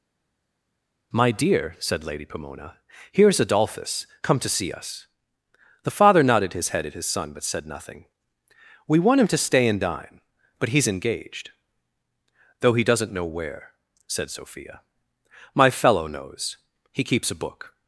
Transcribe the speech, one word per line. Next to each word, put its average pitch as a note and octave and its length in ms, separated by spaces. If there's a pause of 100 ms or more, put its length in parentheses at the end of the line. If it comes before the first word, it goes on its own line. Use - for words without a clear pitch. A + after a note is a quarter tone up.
(1120)
"My A#2+ 180
dear," G#2+ 480
said E2 260
Lady D2 200
Pomona, C#2+ 540 (340)
"here's G3+ 260
Adolphus - 680 (160)
come C#3 160
to G#2+ 100
see F2+ 220
us." - 380 (760)
The C3+ 80
father G3+ 320
nodded G#2+ 300
his F2 160
head D#2 180
at D2 80
his E2 140
son D#2 240
but D2 100
said D#2 240
nothing. D2+ 400 (800)
"We D#3+ 140
want B3+ 200
him G#3+ 60
to E3 100
stay B2+ 300
and G#2 140
dine, E2+ 420 (380)
but B2+ 100
he's C3 180
engaged." F#2+ 640 (1120)
"Though B2 140
he A#2 100
doesn't A2+ 280
know F2+ 120
where," D#2+ 480 (340)
said - 240
Sophia. - 520 (720)
"My C3 160
fellow F#2+ 360
knows; C#2 520 (340)
he - 100
keeps - 280
a F2+ 60
book. - 380 (120)